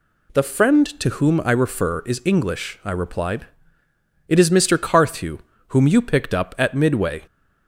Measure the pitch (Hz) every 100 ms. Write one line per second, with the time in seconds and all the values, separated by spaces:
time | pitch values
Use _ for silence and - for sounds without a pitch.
0 | _ _ _ 143 139 - 226 294 285 -
1 | 135 - 147 160 - 120 127 - 85 85
2 | - 123 180 196 101 85 - - 101 90
3 | 87 - 87 113 - _ _ _ _ _
4 | _ _ - 165 170 185 - 165 - 170
5 | 151 - 82 76 _ _ _ 131 139 220
6 | 233 143 - 90 92 - - 135 156 127
7 | 85 78 - _ _ _